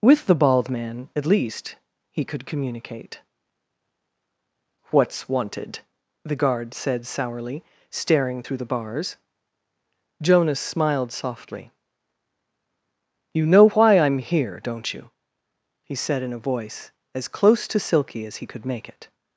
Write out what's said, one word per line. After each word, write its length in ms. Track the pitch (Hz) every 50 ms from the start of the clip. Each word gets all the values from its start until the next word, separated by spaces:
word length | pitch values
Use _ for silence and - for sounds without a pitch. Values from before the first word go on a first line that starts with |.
| -
With 260 | 233 294 294 -
the 80 | - 180
bald 340 | 139 156 135 131 127 117 -
man, 400 | 127 120 117 117 117 120 131 - _
at 120 | 147 135
least, 500 | 156 202 202 135 110 - - - - - _ _ _ _ _ _ _
he 140 | _ - 139
could 220 | - - 131 131
communicate. 720 | - 156 147 139 127 117 117 - - 120 113 - _ - - _ _ _ _ _ _ _ _ _ _ _ _ _ _ _ _ _ _ _ _ _ _ _ _ _ _ _ _ _ _ _ _ _ _
"What's 360 | - 147 123 - - - -
wanted?" 520 | - 135 127 113 101 - - 107 - - - _ _ _ _ _ _ _ _ _
the 160 | 151 151 127
guard 340 | 151 135 127 117 120 117 -
said 320 | - - 143 127 120 120
sourly, 580 | - - - 127 120 120 120 117 120 131 160 _ _ _ _ _ _
staring 520 | - - - - 165 143 135 127 127 127
through 180 | 120 - 135
the 160 | 123 127 117 127
bars. 420 | 120 110 110 110 139 185 - - _ _ _ _ _ _ _ _ _ _ _ _ _ _ _ _ _ _ _ _ _
Jonas 380 | 151 165 180 180 170 156 139 -
smiled 520 | - - - 165 156 156 147 135 127 120
softly. 600 | - - - 127 120 - - - 110 101 95 113 _ _ _ _ _ _ _ _ _ _ _ _ _ _ _ _ _ _ _ _ _ _ _ _ _ _ _ _ _ _ _ _ _
"You 140 | 160 156
know 220 | 156 175 202 214 214
why 280 | - 214 226 226 208
I'm 220 | 180 156 143 139 135
here, 400 | 120 - 170 165 131 104 90 95
don't 340 | - 123 117 117 110 - -
you?" 160 | 67 - - _ _ _ _ _ _ _ _ _ _ _ _ _ _ _
he 120 | _ 139
said 260 | 131 - - 147 131
in 100 | 127 123
a 140 | 120 117 113
voice 460 | 135 127 120 113 107 - - - - _ _ _ _ _
as 120 | 131 127
close 380 | - - - - 208 233 220 -
to 140 | - - 208
silky 440 | - - - 151 135 - - 117 110
as 120 | 107 -
he 100 | - -
could 200 | - - 117 110
make 220 | 131 127 110 -
it. 200 | - _ _ - _ _ _ _ _ _